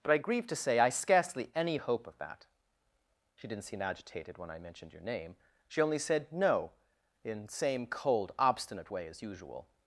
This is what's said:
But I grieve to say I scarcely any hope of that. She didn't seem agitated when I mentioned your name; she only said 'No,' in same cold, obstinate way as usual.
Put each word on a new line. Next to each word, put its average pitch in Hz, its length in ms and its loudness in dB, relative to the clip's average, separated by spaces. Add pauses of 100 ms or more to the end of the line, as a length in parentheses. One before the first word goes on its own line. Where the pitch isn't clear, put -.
But 151 80 2
I 151 60 8
grieve 220 300 0
to - 80 -4
say 123 240 2
I 123 100 8
scarcely 170 640 2
any 165 220 0
hope 120 300 0
of 82 120 -16
that. - 280 -12 (880)
She - 120 -14
didn't 104 160 -6
seem 98 180 -6
agitated 92 560 -6
when 85 120 -10
I 80 80 -10
mentioned 85 340 -14
your 82 100 -18
name; 95 340 -6 (320)
she - 140 2
only 156 160 2
said 147 340 0
'No,' 151 400 2 (520)
in 107 240 -6
same 131 380 -2
cold, 113 520 0
obstinate 117 540 0
way 92 180 -6
as 80 140 -14
usual. 87 460 -10 (180)